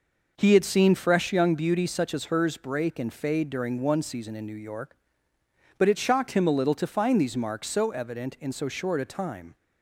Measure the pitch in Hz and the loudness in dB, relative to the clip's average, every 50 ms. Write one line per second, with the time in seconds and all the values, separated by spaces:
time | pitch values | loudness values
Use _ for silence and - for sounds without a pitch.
0 | _ _ _ _ _ _ _ - - 202 208 190 - - - 196 190 190 185 - | _ _ _ _ _ _ _ 2 6 6 6 6 6 4 2 4 6 6 6 4
1 | - 180 175 175 - - 202 180 170 175 165 147 160 165 175 175 180 - - - | 4 2 2 2 2 0 2 2 2 2 2 0 0 0 0 0 -2 -4 -2 -4
2 | 170 - - 143 - - 165 165 165 165 139 - - 131 135 147 160 165 - - | -4 -4 -4 -8 -4 -2 -2 0 0 -2 -4 -6 -10 -6 -4 -4 -4 -4 -4 -4
3 | 123 113 - - - 147 151 160 160 143 135 127 123 120 123 123 127 143 151 160 | -8 -8 -6 -6 -4 -2 -2 -2 -2 -4 -4 -6 -4 -4 -4 -2 0 0 0 0
4 | 151 - - 120 110 110 110 110 107 104 107 107 104 107 107 110 131 _ _ _ | -2 -4 -8 -10 -10 -10 -10 -10 -10 -10 -10 -12 -12 -12 -10 -12 -12 _ _ _
5 | _ _ _ _ _ _ _ _ _ _ _ _ _ _ _ _ 190 196 208 - | _ _ _ _ _ _ _ _ _ _ _ _ _ _ _ _ 4 4 4 2
6 | - - 254 269 262 - - 202 180 165 147 135 131 147 151 - 180 156 - 208 | 2 2 2 2 2 0 0 2 4 4 2 2 2 0 0 0 -2 -4 -2 -2
7 | 208 254 262 208 143 120 - 127 117 107 110 110 - - - 208 220 220 208 143 | 2 2 4 4 2 2 0 -4 -4 -4 -6 -8 -8 -4 -2 -2 -2 -2 -2 -6
8 | 120 113 120 117 123 131 - _ 156 135 127 - 151 131 - - - 185 180 143 | -8 -8 -8 -8 -8 -8 -10 _ -10 -10 -6 -6 -6 -6 -6 -6 -4 -2 -2 -2
9 | 131 - - - 196 170 117 90 85 85 - _ _ _ _ _ | -4 -6 -6 -8 -6 -6 -8 -10 -14 -18 -20 _ _ _ _ _